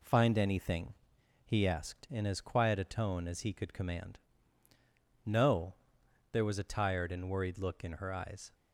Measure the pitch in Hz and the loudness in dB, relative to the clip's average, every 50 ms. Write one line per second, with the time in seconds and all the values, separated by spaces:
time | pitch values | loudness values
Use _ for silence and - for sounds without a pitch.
0 | _ - - 120 117 117 110 107 101 101 98 92 - - 87 85 92 - - _ | _ 4 6 6 6 6 6 4 4 4 2 0 0 0 -2 -2 -2 -8 -12 _
1 | _ _ _ _ _ _ _ _ _ - 117 107 101 92 85 76 - - - _ | _ _ _ _ _ _ _ _ _ 0 2 2 4 2 2 0 -4 -10 -14 _
2 | - _ 143 113 104 101 95 - - - - 123 117 110 104 95 92 - - - | -14 _ -4 -2 -2 -2 -2 -4 -6 -2 2 2 4 4 2 0 -2 -4 -2 -2
3 | 113 101 92 87 87 85 87 - - 113 92 - 104 - - - 95 87 87 87 | -2 0 -2 -2 -4 -6 -6 -4 -6 -6 -4 -4 -8 -8 -6 -6 -4 -4 -4 -6
4 | 90 95 101 - _ _ _ _ _ _ _ _ _ _ - _ _ _ _ _ | -8 -10 -16 -18 _ _ _ _ _ _ _ _ _ _ -20 _ _ _ _ _
5 | _ _ _ _ _ 110 104 113 127 147 117 85 82 90 - _ _ _ _ _ | _ _ _ _ _ 0 2 4 4 4 4 2 -2 -6 -12 _ _ _ _ _
6 | _ _ _ _ _ _ - 117 110 107 101 101 101 - - 110 104 98 95 90 | _ _ _ _ _ _ 0 0 0 0 0 -4 -6 -6 -2 0 0 0 2 0
7 | 87 85 90 90 90 92 95 95 95 92 87 90 95 90 - _ - 87 80 - | -2 -4 -4 -6 -4 -4 -2 -2 -2 -2 -4 -4 -4 -4 -4 _ -10 -10 -8 -8
8 | 98 95 95 92 92 92 95 95 - - _ _ _ _ | -8 -6 -6 -6 -8 -10 -12 -14 -16 -20 _ _ _ _